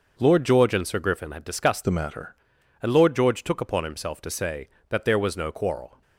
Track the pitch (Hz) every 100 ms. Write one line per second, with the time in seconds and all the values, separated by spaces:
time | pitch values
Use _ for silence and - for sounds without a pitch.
0 | _ _ 131 170 127 127 120 101 87 101
1 | 90 85 78 73 - - 147 - - 87
2 | 76 - - _ _ _ _ _ 113 139
3 | 165 127 127 117 - 165 - 95 80 76
4 | 85 76 85 - 90 76 69 _ _ 107
5 | - 107 101 92 78 - 98 65 62 _
6 | _